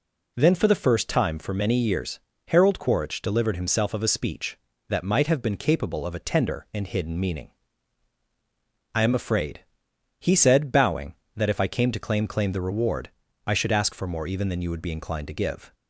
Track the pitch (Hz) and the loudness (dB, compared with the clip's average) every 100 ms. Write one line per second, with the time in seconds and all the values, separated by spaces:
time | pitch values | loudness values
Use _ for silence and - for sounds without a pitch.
0 | _ _ _ - 147 170 208 202 135 113 | _ _ _ 4 4 6 2 4 4 2
1 | - 127 95 80 - 95 104 123 117 82 | 2 0 0 -2 -4 -2 2 2 2 0
2 | - - _ _ - 165 196 185 - 98 | -2 -12 _ _ 0 4 4 2 0 0
3 | 73 - 110 107 110 90 90 - 90 104 | 0 -4 -2 0 0 -2 -2 -2 -2 -2
4 | 110 - 104 76 - - _ _ _ 95 | -2 -2 -4 -4 -10 -12 _ _ _ -4
5 | 92 110 147 151 113 98 - 160 85 78 | 0 0 2 0 -2 -2 0 0 0 -4
6 | 85 85 - 165 101 67 - 104 95 95 | -4 -6 -2 0 0 -4 -8 -8 -4 -4
7 | 82 82 95 78 55 _ _ _ _ _ | -4 -2 -2 -4 -10 _ _ _ _ _
8 | _ _ _ _ _ _ _ _ _ 113 | _ _ _ _ _ _ _ _ _ 0
9 | 110 127 - 107 76 - _ _ _ _ | 2 0 0 0 0 -8 _ _ _ _
10 | _ _ - 185 127 135 147 139 117 71 | _ _ 2 4 6 6 4 2 2 0
11 | 71 - _ 107 104 - 98 - 123 110 | -8 -16 _ -2 -2 0 -2 0 0 -2
12 | - 107 107 - 101 95 92 101 117 69 | -2 -2 0 0 -2 -2 -2 0 0 -2
13 | - _ _ _ - 104 101 107 104 - | -8 _ _ _ -4 -2 0 0 0 -4
14 | 92 82 78 95 98 90 87 82 85 80 | -6 -4 -4 -2 -2 -2 -2 -2 -4 -6
15 | - 80 76 80 90 - - _ | -4 -6 -6 -4 -4 -4 -14 _